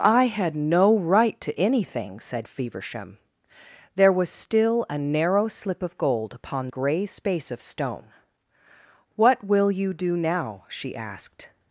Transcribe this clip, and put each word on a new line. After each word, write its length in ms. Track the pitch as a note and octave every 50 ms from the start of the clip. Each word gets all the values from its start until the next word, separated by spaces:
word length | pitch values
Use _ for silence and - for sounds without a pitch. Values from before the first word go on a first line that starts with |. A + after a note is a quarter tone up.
| -
"I 240 | G#3+ A3+ B3 B3+
had 280 | A#3+ G#3 G#3 F#3+ E3 D3
no 420 | D3+ D3+ D3+ E3 F3 F#3+ G#3 A3+
right 420 | G#3+ F3 E3 F#3 G#3+ A#3+ A3+ - _
to 160 | - D#3 - -
anything," 600 | F3 A3+ C4+ B3 F3 - - A#2+ G2+ G2 F#2+ G2+
said 280 | - - - A#2 A2+
Feversham. 720 | - - - B2+ A#2 - G2 - - - A2 G2+ F#2 G#2 _ _ _ _ _ _ _ _ - - - - - - _ _
There 160 | F#3+ F#3+ F#3+
was 180 | F#3 F3+ F3+ E3+
still 560 | - - - - - A3 A3 A3+ A#3 A#3 - -
a 80 | D3+
narrow 500 | D3 C#3+ C#3+ D3 D3+ D#3+ F3 F#3+ G3+ G#3+
slip 360 | A3 - - - G3 F3+ _ F#3
of 140 | E3+ _
gold 360 | - E3 C#3+ B2 A2+ A2 G#2 -
upon 340 | - - - D3+ C3+ C3
grey 400 | B2+ - C3 C3 C#3 D3+ F3 G#3
space 440 | G3 - - _ G3+ F#3 E3 - -
of 120 | B2 -
stone. 460 | - - - - C#3+ B2+ A2 - A#2 A2 _ _ _ _ _ _ _ _ _ _ _ _ _ _ _ _ _ _ _ _ _
"What 280 | - G#3+ B3 B3+ - G#3+
will 280 | G3 G3+ G3+ G3+ G3+
you 220 | G3 F#3 G3 F#3+ F#3
do 240 | D#3 F#3 F3 F3
now?" 480 | F3 E3 D#3+ F3 F3+ C#3 A2+ G2+ G2 _
she 280 | _ - - - C3 -
asked. 540 | A#2 A2+ G#2+ G2 F#2+ - - _ - - - _ _ _ _